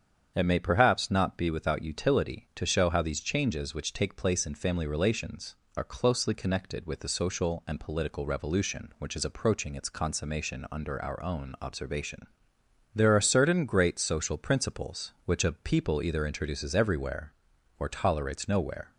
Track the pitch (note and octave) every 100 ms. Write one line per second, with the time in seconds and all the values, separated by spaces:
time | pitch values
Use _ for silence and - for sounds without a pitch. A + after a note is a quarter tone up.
0 | _ _ _ G2 F2+ F2 - F#2 B2 F#2+
1 | - F#2+ F2+ - E2+ D#2+ - D2+ D#2 D#2
2 | C#3 C3 F2 - _ - F2 - F2 F2
3 | D#2+ D2+ - C#3+ C#3 D2+ C#2+ D#2 - -
4 | G2+ - F#2+ F2+ - D2 F2+ F2 D#2 D2+
5 | G2+ A2+ - F2 - - _ - - -
6 | B2 B2 - G#2+ F#2 F#2 - A#1 - C#2+
7 | - - F2 - F2 E2+ - D2+ - D#2
8 | D2+ - C#2+ C#2 D2 F#2 F#2+ - - _
9 | D2 D#2 D2+ - A2+ G#2 D2+ C#2 - -
10 | D#2+ - D2 D#2 - C3 - D#2 D2 C#2
11 | C#2 - E2+ E2 C2+ - C2 - - D#2+
12 | - - - _ _ _ _ _ _ G#2
13 | A2 G#2 - B2+ C#3+ F3+ B2+ F#2+ F2 -
14 | - D#2+ - D2+ - - - - - -
15 | - _ - E2+ E2+ D#2 - - D#2+ D2+
16 | D#2+ D#2 D2 C#2+ D2 D2 D2 E2+ A2 D2+
17 | C2+ C2 D2+ _ _ _ _ _ C#2+ -
18 | G2 D2+ C#2 - - G2+ C2+ - -